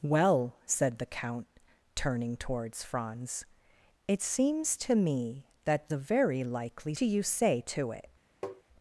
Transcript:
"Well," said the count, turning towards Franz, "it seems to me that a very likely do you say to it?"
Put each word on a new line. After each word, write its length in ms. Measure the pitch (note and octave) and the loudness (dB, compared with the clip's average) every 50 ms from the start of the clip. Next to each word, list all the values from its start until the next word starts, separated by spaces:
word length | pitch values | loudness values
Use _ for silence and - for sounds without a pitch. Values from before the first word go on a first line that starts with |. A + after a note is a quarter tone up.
| - | 0
"Well," 520 | D3 D3+ D3+ F3 G3 F3 C3 B2 B2 - _ _ | 2 4 4 6 6 6 4 2 -2 -6 _ _
said 320 | - - - C#3+ C3 A#2 | -4 0 2 2 0 0
the 80 | - B2 | -2 -8
count, 420 | - - - - A#2+ A#2+ A#2+ A2+ _ _ - _ _ _ _ _ _ _ | -8 -6 -6 -6 -4 -6 -6 -8 _ _ -20 _ _ _ _ _ _ _
turning 420 | - - C#3+ B2 A#2+ A#2+ A#2 A#2+ | -2 0 0 0 0 -2 -2 -4
towards 460 | - - - B2+ A#2+ A#2 A2+ - - - | -6 -4 -4 -4 -4 -4 -6 -8 -10 -8
Franz, 640 | - - B2 A2+ A2 A2 A#2+ B2+ B2 - - - - - _ _ _ _ _ _ _ _ _ _ | -4 -4 -4 -2 -4 -6 -8 -8 -8 -8 -10 -10 -12 -20 _ _ _ _ _ _ _ _ _ _
"it 140 | - G3+ F#3+ | -2 0 0
seems 540 | - - - - C4 C#4+ D4+ D#4 D#4 - - | 0 -2 2 2 2 2 2 0 0 -2 -2
to 180 | - - - A#3+ | -2 0 2 4
me 500 | A3 F#3+ D#3+ C#3+ B2+ A#2+ A2+ - C#3 - _ _ _ _ | 4 4 4 2 0 -2 -4 -8 -10 -16 _ _ _ _
that 260 | D#3+ D3+ D3 - _ | 0 0 0 0 _
a 60 | D#3 | -6
very 460 | C#3 C3+ - - B3+ C#4 F#3 C3 C3 | -4 0 0 2 4 4 2 2 0
likely 520 | B2+ B2 A#2+ A#2+ A#2 A#2 _ - - D3+ D3+ | -2 -2 -4 -4 -6 -6 _ -8 -6 -6 -2
do 100 | - B3+ | 0 0
you 160 | A3+ G#3 G3+ | 2 2 2
say 400 | G3+ - - - A#3+ G#3 C#3 A#2+ - | 0 0 0 2 4 4 4 2 0
to 240 | - - D#3+ C#3 A#2 | -4 -4 -2 -2 -2
it?" 180 | A2 G#2 - - _ _ _ _ _ _ - - - - _ _ _ - | -4 -10 -14 -20 _ _ _ _ _ _ -10 -10 -10 -14 _ _ _ -20